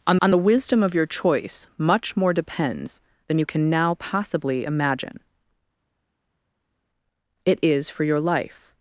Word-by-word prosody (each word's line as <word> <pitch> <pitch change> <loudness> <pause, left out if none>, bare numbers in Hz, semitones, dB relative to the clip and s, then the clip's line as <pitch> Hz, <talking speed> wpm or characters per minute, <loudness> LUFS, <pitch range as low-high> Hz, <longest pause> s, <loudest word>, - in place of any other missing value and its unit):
On 180 - +5
on 185 - +5
the 180 - +6
wisdom 225 +4 +3
of 185 -2 -1
your 160 -2 +2
choice, - - -2
much 180 +9 +1
more 185 -3 +3
depends 165 -6 -4 0.3
than 160 0 0
you 155 - +1
can 155 +1 0
now 165 +1 +2
possibly 170 -10 -3
imagine: 145 -3 -2 2.3
it 185 - +3
is 150 -2 +2
for 155 - -4
your 150 -1 +1
life. 170 +1 -3
165 Hz, 145 wpm, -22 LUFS, 150-185 Hz, 2.3 s, the